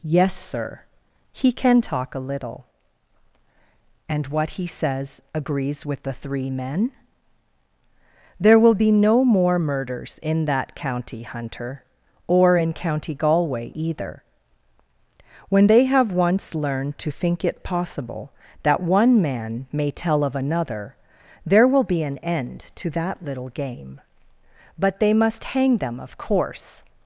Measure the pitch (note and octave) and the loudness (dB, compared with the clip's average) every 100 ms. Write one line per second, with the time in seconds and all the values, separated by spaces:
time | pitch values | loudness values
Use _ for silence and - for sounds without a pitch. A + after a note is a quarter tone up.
0 | D#3 E3+ F#3+ - - A#2+ A2 - _ _ | 2 2 2 -2 -8 -8 -8 -10 _ _
1 | _ _ _ - B3+ B3 B3+ B3 - C3+ | _ _ _ 0 0 2 4 4 2 -4
2 | C3 C3+ C3 C#3 A#2+ B2 - _ _ _ | -4 -8 -8 -8 -8 -12 -20 _ _ _
3 | _ _ _ _ _ _ _ _ _ _ | _ _ _ _ _ _ _ _ _ _
4 | - D3+ C#3 D3+ D#3 - F3 - D3+ C3+ | -4 -4 -2 -2 -2 -4 -8 -4 -2 -2
5 | C#3 - _ D#3 C#3+ C#3+ C#3 D3 D3 C#3 | -8 -12 _ -8 -4 -2 -2 -4 -6 -6
6 | C3+ C3 C#3 C#3 C3 C3 B2+ D#3 A#3+ _ | -6 -8 -6 -4 -4 -4 -4 -2 -2 _
7 | _ _ _ _ _ _ _ _ _ _ | _ _ _ _ _ _ _ _ _ _
8 | _ _ _ - G3+ A3+ A3+ G3+ A3 G#3 | _ _ _ 0 6 8 6 6 4 6
9 | G#3 A#3 C4 G3+ F3+ F3+ D3+ C#3 B2 B2 | 6 4 4 4 4 2 0 -2 -4 -8
10 | B2+ - D3+ D#3+ D3+ C3+ - - C#3+ B2 | -8 -8 -2 0 0 0 -4 -6 -6 -4
11 | - A2+ A#2 A#2+ A#2 - A#2+ C#3 _ _ | -6 -12 -10 -10 -10 -8 -10 -10 _ _
12 | _ _ - F3+ F3+ F3+ E3 E3 F3 D3+ | _ _ 0 4 6 4 0 -2 -4 -4
13 | - C#3 D3+ E3 E3 A#2+ A#2+ - D#3+ D#3+ | -4 -2 2 2 0 -4 -6 -6 -6 -4
14 | F#2 - _ _ _ _ _ _ _ _ | -8 -10 _ _ _ _ _ _ _ _
15 | _ _ _ - - G3 G3+ A3 C4 C4+ | _ _ _ -20 0 4 6 6 6 2
16 | A3+ F3+ F3 F#3+ - D#3+ D3 C3+ C#3 - | 2 0 0 0 -4 -4 -2 -2 -4 -6
17 | D#3 - F3 F3 F3+ - - F3 F3 - | -8 -4 -2 0 -2 -4 -6 -4 -4 -8
18 | A2+ G#2+ C3 _ - - D3 C#3+ F3 F#3+ | -10 -12 -14 _ -20 -4 0 0 2 2
19 | A#3+ A#3+ D#3 B2 A2 A#2 C3+ D3 D3 - | 4 4 2 -2 -4 -8 -6 -2 -2 -2
20 | E3+ D3+ C#3+ C3+ C#3 E3 E3 G#2+ G#2 _ | 0 0 0 -2 -2 -2 -2 -6 -10 _
21 | _ _ _ - D#3 G3 B3+ C4+ G#3 F3 | _ _ _ -16 2 6 6 4 2 0
22 | D3 C3+ E3+ E3 B2 B2 - - E3+ E3 | -2 -4 -4 -2 -4 -10 -16 -8 -4 -4
23 | E3+ - D3+ C3 B2+ C#3 C#3 B2 C3+ C3+ | -4 -6 -8 -8 -8 -6 -8 -8 -14 -18
24 | _ _ _ _ _ - - - F#3+ - | _ _ _ _ _ -20 -20 -2 -2 2
25 | G#3 A3 A3 - - C4+ C4 A#3 B2+ A#2+ | 2 4 2 0 -4 0 2 2 0 -6
26 | B2+ - - G3+ C3+ - - - _ _ | -12 -14 0 0 0 -6 -12 -14 _ _